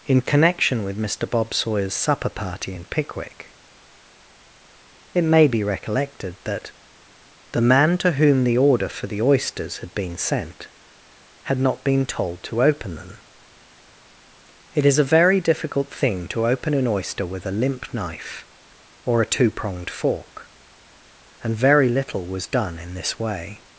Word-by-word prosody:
In 130 -2 +4
connection 145 - +3
with 100 0 -6
Mister 105 -1 -3
Bob 115 -1 -1
Sawyer's 100 -4 -1
supper - - 0
party 95 - -7
in 90 -2 -11
Pickwick, - - -7 1.6
it 175 -2 +2
may 160 -1 +7
be 115 -6 0
recollected 105 0 -4
that - - -6 0.8
"the - - 0
man 135 +9 +5
to 180 0 +2
whom 140 -3 +4
the 120 -1 +2
order 135 -1 +4
for - - -8
the 105 -1 -6
oysters 135 +3 +1
had 85 - -13
been 90 -4 -5
sent - - -3 0.8
had 135 -1 -1
not 130 -1 0
been 135 -1 +2
told 90 -6 -5
to 120 +2 0
open 145 - +1
them; - - -16 1.5
it 145 -1 +1
is 140 0 +6
a 150 +1 +3
very 185 +4 +6
difficult 155 -4 -1
thing 95 - -2
to 115 0 -1
open 135 +5 0
an 130 -3 +1
oyster 100 -2 -3
with 95 +1 -9
a 95 - -3
limp 125 +5 -3
knife - - -8 0.6
or 120 -1 +2
a 115 - +3
two 120 -4 +3
pronged 90 -5 -7
fork: - - -5 0.9
and 115 -1 -2
very 135 +1 +6
little 120 -8 -2
was 95 +7 -5
done 95 -9 -2
in 90 +2 -12
this 90 +2 -4
way." 105 -2 -6
120 Hz, 155 wpm, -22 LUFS, 100-140 Hz, 1.6 s, may